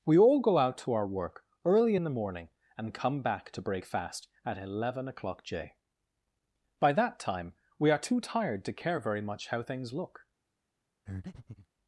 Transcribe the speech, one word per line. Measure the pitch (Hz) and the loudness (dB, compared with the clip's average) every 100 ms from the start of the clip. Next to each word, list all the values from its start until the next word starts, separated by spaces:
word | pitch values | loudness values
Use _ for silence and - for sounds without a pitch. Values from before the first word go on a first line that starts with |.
We | - 160 | 6 8
all | 226 285 | 8 8
go | 233 170 | 4 4
out | 127 127 | 2 0
to | - | -2
our | 113 | 0
work | 101 98 85 - _ _ | 0 -2 -4 -8 _ _
early | 170 208 233 | 2 4 4
in | 196 | 2
the | 165 | 0
morning | 127 101 87 85 _ _ - | -2 -4 -6 -12 _ _ -10
and | 113 | -8
come | - 131 139 | -2 -2 0
back | 120 98 - | -2 -4 -6
to | - | -8
break | 98 95 | -4 -4
fast | - 104 87 - - _ | -4 -6 -6 -10 -16 _
at | 120 95 | -8 -8
eleven | 98 101 120 127 131 | -6 -4 -4 -4 -10
o'clock | - 98 90 | -8 -8 -8
j | - 85 78 _ _ _ _ _ _ _ _ _ _ _ | -8 -8 -8 _ _ _ _ _ _ _ _ _ _ _
by | 147 | 4
that | 143 240 - | 4 0 -2
time | - 92 87 _ _ _ | -4 -4 -6 _ _ _
we | 151 | 2
are | 151 | 2
too | - 247 | 2 -2
tired | - 233 196 101 107 | 0 -2 -2 -2 -6
to | |
care | 104 165 170 | -6 -4 -2
very | 113 104 | -2 -2
much | 104 104 - | -4 -8 -6
how | 117 | -6
things | 117 131 123 | -6 -8 -6
look. | 135 175 - _ _ _ _ _ _ _ _ - 95 190 - - 104 - _ | -8 -10 -14 _ _ _ _ _ _ _ _ -12 -10 -10 -16 -20 -20 -20 _